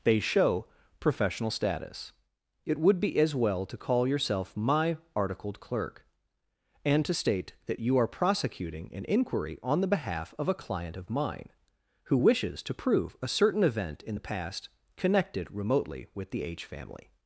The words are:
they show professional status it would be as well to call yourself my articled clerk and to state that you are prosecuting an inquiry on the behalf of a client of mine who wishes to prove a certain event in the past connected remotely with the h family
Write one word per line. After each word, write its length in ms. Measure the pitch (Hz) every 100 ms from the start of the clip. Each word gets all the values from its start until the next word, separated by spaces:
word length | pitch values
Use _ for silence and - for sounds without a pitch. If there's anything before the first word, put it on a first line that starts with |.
they 160 | - 107
show 460 | - 196 156 87 - _ _ _
professional 520 | 156 - 101 - 113
status 600 | - 101 78 - - - _ _ _ _ _
it 140 | - 151
would 200 | 165 185
be 200 | 190 -
as 140 | 156
well 300 | 143 110 92
to 120 | 95 -
call 300 | - 123 127
yourself 500 | 143 - 98 95 -
my 400 | 113 151 165 156 _
articled 440 | 107 98 - 104 101
clerk 460 | - 120 85 - _ _ _ _ _ _ _ _
and 220 | 147 147
to 80 | 151
state 400 | 170 - 95 - - -
that 120 | -
you 180 | 113 131
are 100 | 113
prosecuting 840 | - 180 202 117 - 85 80 -
an 120 | 95
inquiry 520 | 92 214 254 104 78 80
on 200 | 127 156
the 120 | 185
behalf 400 | 180 120 82 82 -
of 80 | 147
a 80 |
client 420 | 185 - 90 85 85
of 120 | 92
mine 400 | 120 107 - - _ _ _ _ _
who 120 | - 135
wishes 460 | 156 247 92 78
to 100 | -
prove 420 | - - 180 85 -
a 60 | 127
certain 360 | - 208 185
event 380 | 175 110 85 73
in 140 | 113
the 60 | 104
past 500 | - 104 85 - - _ _
connected 560 | - 185 202 - 98 82
remotely 560 | 98 101 135 73 69 -
with 180 | 101 95
the 120 | 101
h 220 | 76 82
family 440 | - 71 55 50 - _